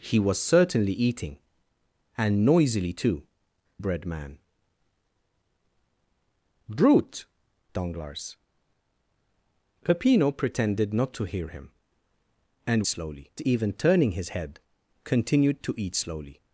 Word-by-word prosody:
He 115 - 0
was 100 -2 +1
certainly 150 - +4
eating, 120 -11 -2 0.8
and 105 -2 +1
noisily 120 - +4
too, - - -2 0.6
bred 90 -5 -5
man. 75 -4 -9 2.3
"Brute!" - - +3 0.5
Danglars. 85 -5 -8 1.5
Peppino 175 - +4
pretended 110 -6 -2
not 130 +4 -1
to 110 - -4
hear 90 -4 -7
him, - - -16 0.9
and 115 -2 +1
slowly 75 -4 -5
even 115 -5 0
turning 155 - +3
his 85 0 -6
head 75 -5 -9 0.4
continued 140 +4 +1
to - - -3
eat 95 -5 -5
slowly. 75 -4 -5
105 Hz, 100 wpm, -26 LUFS, 85-130 Hz, 2.3 s, certainly